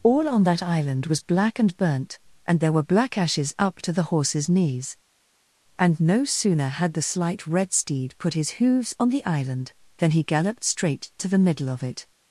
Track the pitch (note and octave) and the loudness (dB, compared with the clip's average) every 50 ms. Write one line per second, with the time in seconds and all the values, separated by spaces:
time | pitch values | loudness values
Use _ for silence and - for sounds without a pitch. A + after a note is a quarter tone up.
0 | - A#3 B3+ D4 D#4 D4+ B3+ A3 F#3+ F3+ F3 E3+ F#3 F3 E3+ D#3+ D3 C#3 C3+ C3 | 6 6 4 4 2 2 2 4 4 4 2 0 0 -2 0 0 0 0 -2 -2
1 | C3+ D#3+ D#3 D3+ - - F3 F#3 G3+ A3 - - A3+ G3 F3 - F#3+ E3 C#3+ C3 | 0 -2 -2 -4 0 0 0 2 2 0 0 2 0 0 2 0 0 0 0 -2
2 | C3+ - - - _ - - _ _ - E3+ D#3 D#3+ D#3+ D#3 D#3 D3 - F3+ G#3 | -4 -8 -12 -20 _ -20 -20 _ _ 0 2 2 2 2 2 2 2 2 2 2
3 | B3+ B3+ - G#3+ F3 D#3 - D#3+ C#3+ D3 - - G3+ G3 - - - - E3 F#3 | 2 0 -2 -2 -2 0 0 -2 -2 -4 -2 -2 -2 -2 -2 -6 -8 -4 -2 -2
4 | E3+ - F3 D#3 C#3+ - - D3+ D3 F3 F3 F#3+ F3+ D3 B2+ B2+ C3 - - _ | -2 0 0 0 0 0 -2 -2 0 2 2 2 2 0 -2 -6 -8 -10 -14 _
5 | _ _ _ _ _ _ _ _ _ _ _ _ _ _ _ - F#3 F3 E3 D#3 | _ _ _ _ _ _ _ _ _ _ _ _ _ _ _ 2 2 2 4 4
6 | E3 D#3+ F#3+ A#3+ C#4 C#4 - - - G#3 E3+ D3+ C#3 C3+ C#3 D3+ F3+ E3+ D#3 D#3+ | 2 2 2 2 0 -2 -2 0 0 2 2 2 0 -2 -2 -2 -4 -2 -2 -4
7 | D3 - - F#3 F3 E3+ F#3 - - D#3 D#3+ F#3 G3 F#3 - - - - D3 C3 | -4 -4 -4 -2 -2 -2 -4 -6 -6 -2 0 0 0 0 -2 -4 -2 -2 -4 -4
8 | C3 C3 - _ - F3 D3+ D#3+ D3+ - - - A#3+ B3+ B3+ B3+ A#3 - - - | -4 -6 -8 _ -4 -2 -2 -2 -4 -4 -2 0 2 2 2 0 -2 -4 -4 -2
9 | A#3+ B3 B3 C#4 - G3 E3 C#3+ C3+ C3 B2+ B2+ B2+ - _ _ - - _ - | -2 0 0 -2 -2 -2 -2 -2 -2 -4 -6 -6 -8 -10 _ _ -20 -20 _ 0
10 | E3+ D#3+ D#3 E3 D3 - D#3+ D3+ E3 G3+ A3+ _ - - - - - E3 C3+ - | 0 2 2 2 0 2 0 0 0 -2 -4 _ -4 -4 -4 0 -2 -2 -2 -2
11 | - - _ - - F#3 G3 F#3+ F#3 F3+ D#3 B2+ C#3 C3 C3 B2 C3 B2+ - - | -8 -18 _ -10 -4 0 2 4 4 4 2 0 -2 -6 -4 -6 -6 -8 -8 -10
12 | - _ _ _ _ _ | -16 _ _ _ _ _